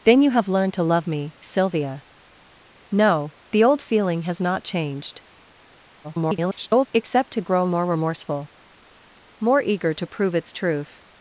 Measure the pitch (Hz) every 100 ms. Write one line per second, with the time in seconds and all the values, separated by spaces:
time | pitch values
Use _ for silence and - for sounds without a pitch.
0 | - 254 285 247 196 190 190 185 165 170
1 | 170 151 147 - - - 190 165 139 135
2 | - _ _ _ _ _ _ _ _ 202
3 | 214 160 147 _ _ 214 233 285 - 220
4 | 190 170 165 175 180 185 - 175 151 139
5 | - - - - - _ _ - _ _
6 | 151 165 160 165 175 - - 233 269 226
7 | - 247 262 226 180 185 180 175 175 165
8 | 160 160 - 143 147 _ - - - -
9 | - - - _ 220 277 - 202 170 156
10 | 175 - 196 170 - - 180 147 147 -
11 | - -